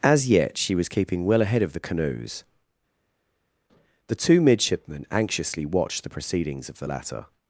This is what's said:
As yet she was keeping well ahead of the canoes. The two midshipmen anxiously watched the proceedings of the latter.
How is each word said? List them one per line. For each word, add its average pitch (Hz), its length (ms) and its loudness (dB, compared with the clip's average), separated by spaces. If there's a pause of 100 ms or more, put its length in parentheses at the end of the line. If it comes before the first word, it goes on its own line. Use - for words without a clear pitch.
As 139 240 4
yet 90 300 4
she - 160 -2
was 87 160 0
keeping 90 360 -2
well 113 160 4
ahead 110 200 2
of 80 120 -2
the - 60 -8
canoes. 67 640 -6 (1700)
The 113 80 -4
two 175 240 4
midshipmen 98 720 2
anxiously 85 540 -4
watched 85 380 -2
the - 60 -12
proceedings 73 600 -6
of - 100 -18
the 67 100 -8
latter. 62 400 -10 (220)